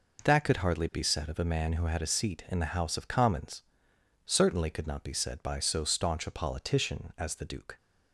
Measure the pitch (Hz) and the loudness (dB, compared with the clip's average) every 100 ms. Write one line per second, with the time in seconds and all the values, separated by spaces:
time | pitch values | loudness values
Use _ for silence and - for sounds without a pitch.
0 | _ - - 147 - 131 92 82 80 - | _ -2 4 4 4 4 4 2 0 0
1 | - - 76 78 85 82 80 82 85 82 | 0 -2 -2 -2 0 2 2 2 2 0
2 | 78 - 113 82 - 90 80 90 82 - | 0 0 -2 -4 -4 -2 0 0 -2 -2
3 | - - 120 76 - - _ _ _ _ | -2 4 4 2 -6 -16 _ _ _ _
4 | _ _ - - 98 87 78 - 78 71 | _ _ -4 4 4 4 -2 -4 -6 -6
5 | - - - 64 69 69 - 80 76 - | -6 -4 -4 -4 -4 -2 -2 -2 -2 0
6 | 87 80 - - 78 64 - 135 - - | 0 -2 -4 -4 -4 -4 0 0 0 -6
7 | - - 82 - 73 67 - - _ _ | -10 -8 -6 -6 -8 -10 -12 -20 _ _
8 | _ | _